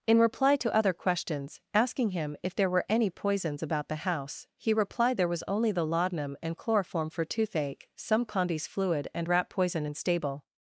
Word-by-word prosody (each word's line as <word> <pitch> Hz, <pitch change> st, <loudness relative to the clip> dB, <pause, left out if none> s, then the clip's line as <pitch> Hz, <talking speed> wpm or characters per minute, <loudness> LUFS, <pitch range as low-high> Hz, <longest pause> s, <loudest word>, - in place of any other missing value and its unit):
In 225 Hz, +1 st, +7 dB
reply 265 Hz, +5 st, +5 dB
to 230 Hz, -5 st, -1 dB
other 210 Hz, -4 st, +4 dB
questions, 165 Hz, -5 st, -2 dB
asking 230 Hz, +2 st, +3 dB
him 155 Hz, -6 st, -3 dB
if 180 Hz, +1 st, -4 dB
there 195 Hz, -2 st, +3 dB
were 180 Hz, 0 st, +2 dB
any 220 Hz, -1 st, +3 dB
poisons 185 Hz, -6 st, -2 dB
about 150 Hz, -2 st, -2 dB
the 155 Hz, -, -3 dB
house, 155 Hz, -4 st, -3 dB
he 220 Hz, -, +1 dB
replied 235 Hz, +4 st, +2 dB
there 180 Hz, -2 st, +2 dB
was 170 Hz, -1 st, -2 dB
only 215 Hz, +2 st, +1 dB
the 170 Hz, -4 st, 0 dB
laudanum 165 Hz, -4 st, -1 dB
and 165 Hz, 0 st, -4 dB
chloroform 180 Hz, -8 st, 0 dB
for 165 Hz, 0 st, -2 dB
toothache, 165 Hz, -9 st, -2 dB
some 225 Hz, +2 st, +1 dB
Condy's 180 Hz, -7 st, -1 dB
Fluid, 175 Hz, -7 st, -1 dB
and 170 Hz, 0 st, -3 dB
"rat 175 Hz, +1 st, +2 dB
poison 180 Hz, -5 st, 0 dB
in 150 Hz, 0 st, -4 dB
stable." 150 Hz, -5 st, -1 dB
180 Hz, 190 wpm, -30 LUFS, 160-215 Hz, -, In